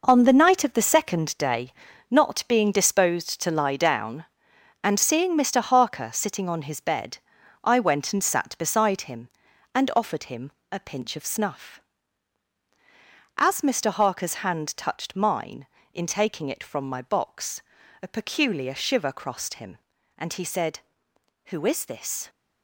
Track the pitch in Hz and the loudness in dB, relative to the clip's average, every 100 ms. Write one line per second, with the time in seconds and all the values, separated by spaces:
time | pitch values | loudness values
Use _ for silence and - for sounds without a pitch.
0 | - 247 247 262 339 381 254 - - 320 | 6 8 8 8 8 6 2 0 4 4
1 | - 170 156 - 139 120 127 _ - - | 4 -2 -2 -2 -2 -2 -4 _ -20 -20
2 | _ 262 - - - 233 208 196 - - | _ 4 4 -2 0 2 4 2 2 4
3 | 180 170 - - 180 160 143 139 165 123 | 2 0 -6 -6 -2 0 0 2 0 0
4 | 110 131 - _ _ _ _ _ 202 202 | -4 -10 -14 _ _ _ _ _ 0 2
5 | - 320 370 320 269 254 - 254 240 - | 2 2 2 0 2 0 4 4 4 0
6 | 117 - 202 - 180 170 143 147 - 139 | -8 -6 -6 -4 -4 -4 -6 -6 -2 -4
7 | - - _ _ _ _ - 247 180 143 | -6 -16 _ _ _ _ 2 4 4 0
8 | - 202 - - - - 160 220 214 196 | 0 -2 0 -2 -4 -6 -2 0 0 -2
9 | - 117 123 _ _ _ _ 254 269 - | -8 -14 -16 _ _ _ _ 0 2 0
10 | 220 156 - 120 139 _ _ 190 - 135 | -2 -8 -8 -10 -12 _ _ -12 -8 -10
11 | 120 151 - - 208 139 - - _ _ | -8 -10 -6 -4 -4 -4 -20 -20 _ _
12 | _ _ _ _ _ _ _ _ _ _ | _ _ _ _ _ _ _ _ _ _
13 | _ - _ - 330 - 285 - 214 190 | _ -20 _ 0 2 2 0 0 -2 4
14 | 202 180 175 - 196 165 151 - - - | 2 2 -6 -4 -4 -2 -6 -4 -6 -6
15 | - 190 208 127 - 120 - _ _ - | -8 0 0 0 -6 -14 -18 _ _ -8
16 | 170 202 214 - 147 - - 143 135 127 | -6 0 -2 -2 -8 -8 -8 -6 -6 -8
17 | 131 196 - - - - _ _ - _ | -2 -2 -2 -8 -10 -10 _ _ -20 _
18 | 185 - - - 285 165 131 135 - 240 | -10 -10 -8 -2 0 0 -6 -6 -2 0
19 | 139 - 139 - - - 101 - _ _ | -2 -6 -10 -8 -10 -10 -14 -16 _ _
20 | _ _ 147 - 165 190 165 160 _ _ | _ _ -8 -8 -6 -4 -4 -6 _ _
21 | _ _ _ _ - 170 185 320 - 117 | _ _ _ _ -10 -2 -2 -2 -6 -10
22 | - - - _ _ _ | -8 -8 -10 _ _ _